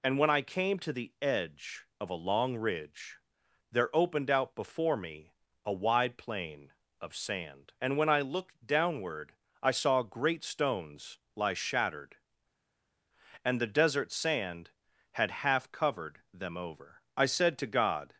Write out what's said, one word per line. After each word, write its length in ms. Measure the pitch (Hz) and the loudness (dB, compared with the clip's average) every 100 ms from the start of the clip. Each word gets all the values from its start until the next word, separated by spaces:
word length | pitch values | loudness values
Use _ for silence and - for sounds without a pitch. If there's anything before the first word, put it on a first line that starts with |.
And 140 | 175 139 | 2 6
when 120 | 151 | 8
I 120 | 147 | 6
came 380 | 131 185 190 196 | 2 -2 -2 -2
to 140 | - | -2
the 200 | 127 117 _ | -6 -8 _
edge 640 | 143 117 82 76 - - - _ | 0 0 -2 -8 -14 -14 -16 _
of 100 | 87 | -8
a 120 | 87 | -4
long 360 | 87 104 127 117 | 0 2 2 0
ridge 600 | 110 85 76 - - - _ _ _ _ _ | -2 -2 -8 -16 -18 -18 _ _ _ _ _
there 240 | 120 123 | 0 4
opened 340 | 156 175 151 135 | 4 2 2 2
out 260 | 135 127 | 2 2
before 420 | - 104 - 165 127 | -6 -8 -2 0 0
me 360 | 87 78 80 _ _ _ | -4 -10 -18 _ _ _
a 80 | 107 | -4
wide 460 | 95 107 120 123 123 | 0 2 4 2 -4
plain 560 | - 104 82 73 69 _ _ _ | -8 -6 -6 -10 -20 _ _ _
of 160 | 82 | -14
sand. 560 | - - 98 80 69 71 _ | -10 -6 -6 -6 -14 -20 _
And 180 | 127 139 | -2 2
when 120 | 156 | 4
I 120 | 147 | 2
looked 440 | 135 170 185 _ | 0 -6 -8 _
downward 680 | 113 147 170 143 92 78 73 _ _ _ | -2 0 0 -2 -6 -8 -12 _ _ _
I 100 | 131 | -2
saw 300 | 123 147 131 | 2 2 2
great 420 | 113 117 151 165 | 0 -2 -2 -2
stones 760 | - - 143 104 78 73 - - _ | -8 -2 0 0 -4 -14 -18 -20 _
lie 180 | - 104 | -2 -2
shattered; 640 | 92 - 131 104 76 69 - _ _ _ _ _ _ _ _ _ _ - - | 0 -2 0 -2 -4 -14 -20 _ _ _ _ _ _ _ _ _ _ -20 -6
and 160 | 123 123 | -2 -2
the 60 | 113 | 0
desert 460 | 107 160 139 104 | 4 4 2 -4
sand 560 | - 160 143 92 85 85 _ _ _ _ | -4 -2 -2 -2 -8 -14 _ _ _ _
had 320 | - 107 - | -2 -2 0
half 260 | 143 135 - | 0 0 -2
covered 460 | - 151 104 80 - _ | -2 -2 0 -12 -14 _
them 280 | 90 90 85 | -10 -8 -6
over. 420 | 87 78 73 - _ - | -8 -10 -20 -20 _ 0
I 80 | |
said 320 | 135 - 175 143 | 0 4 2 2
to 100 | 120 | -2
God. 420 | 127 107 78 71 | 2 2 0 -6